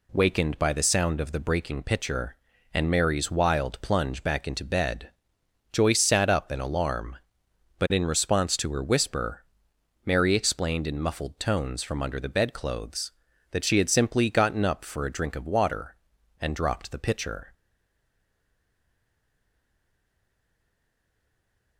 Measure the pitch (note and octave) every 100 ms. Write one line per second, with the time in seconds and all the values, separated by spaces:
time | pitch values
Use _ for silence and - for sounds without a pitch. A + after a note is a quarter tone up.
0 | _ - F#2+ - D#2 D2 D#2 D2 C#2 F#2+
1 | E2+ D#2 D2 D2+ C#2+ E2+ - C#2+ - -
2 | - C2 B1 - _ _ _ - D#2+ F2
3 | E2 D2 C#2+ E2+ E2+ D#2 C2 - - G2
4 | C#2 C2 D#2+ D2 - C2+ C2 F2+ C#2+ B1
5 | - _ _ _ _ _ _ - A2 A2+
6 | - G#2 G2 F2+ - C2+ C2 D#2+ D#2+ A#1
7 | A#1 A#1+ _ _ _ _ _ _ F#2 F#2+
8 | E2+ D#2+ - G2+ F2+ - D#2+ C#2+ C2+ C3+
9 | - C#2 A#1 - _ _ _ _ _ _
10 | - F2+ F#2 G#2 - - E2+ E2 D#2 C#2+
11 | D#2+ - C#2 - - G2+ C2+ B1 - D2
12 | C2+ C2+ C2+ F#2 A#2+ - C#2+ A#1 A1 -
13 | - _ _ _ _ F2+ - G#2 F#2 -
14 | A#2 B2 A#2 - G#2+ G#2+ G2+ D2+ - D2+
15 | C#2 C#2 D#2 C#2 C#2+ G#2+ G2 G#1+ - _
16 | _ _ _ _ D#2 D2+ D#2 B1 - C2+
17 | - - - G1+ - _ _ _ _ _
18 | _ _ _ _ _ _ _ _ _ _
19 | _ _ _ _ _ _ _ _ _ _
20 | _ _ _ _ _ _ _ _ _ _
21 | _ _ _ _ _ _ _